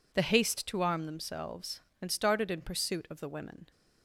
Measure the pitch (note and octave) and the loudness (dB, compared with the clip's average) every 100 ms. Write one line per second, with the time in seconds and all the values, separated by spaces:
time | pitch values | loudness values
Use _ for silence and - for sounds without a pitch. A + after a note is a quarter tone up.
0 | _ - F3 A3+ A3+ - - G3 F3 E3 | _ 0 6 6 4 0 -2 0 2 2
1 | D#3 D#3+ - - - F3 - - _ _ | -2 -6 -6 -6 -6 -8 -8 -10 _ _
2 | F3+ - G#3 G#3+ G3+ E3+ - F3+ - F3 | -4 2 4 4 2 -2 -2 -2 0 -2
3 | - D#3 C#3+ D3+ - - - _ _ _ | -4 -10 -8 -8 -10 -14 -20 _ _ _